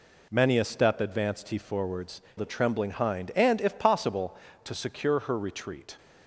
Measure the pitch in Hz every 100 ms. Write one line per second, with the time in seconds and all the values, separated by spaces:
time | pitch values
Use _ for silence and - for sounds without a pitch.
0 | _ - _ 110 131 120 104 - 113 -
1 | 104 98 104 101 - 107 - 101 95 90
2 | 90 - - - 104 - 120 113 101 95
3 | 117 92 92 180 247 220 196 - 220 214
4 | - 98 92 - - - - 120 123 -
5 | 147 147 - 117 101 - - 73 - -
6 | - -